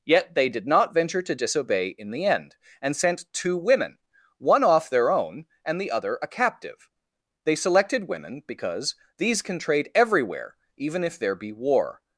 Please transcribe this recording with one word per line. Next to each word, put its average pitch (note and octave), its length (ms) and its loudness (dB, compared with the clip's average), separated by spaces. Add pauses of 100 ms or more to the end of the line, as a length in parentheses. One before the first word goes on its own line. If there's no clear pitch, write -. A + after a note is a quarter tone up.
Yet D#3+ 300 2
they C3 140 2
did G#2+ 180 -6
not E3+ 260 2
venture E3+ 280 0
to F3+ 140 -4
disobey G#2+ 560 -2 (100)
in G#2 120 -12
the D3 140 -6
end, F#2 300 0 (260)
and C#3 140 -4
sent - 380 -2
two F3+ 240 -2
women, E3+ 400 0 (400)
one G3 260 4
off D#3+ 260 4
their B2+ 220 2
own B2 340 -2 (200)
and D#3+ 160 -4
the G3 100 -6
other A#2 320 -2
a - 40 -8
captive. - 640 -6 (560)
They D#3 100 2
selected G3 520 2
women F2+ 400 -10
because G#2 480 -6 (220)
these A3 240 0
can F3+ 180 -8
trade D3 360 0
everywhere, C3 600 2 (220)
even D#3 260 -4
if E3+ 160 -6
there G2 160 0
be G#2 180 -12
war. A2+ 480 0 (160)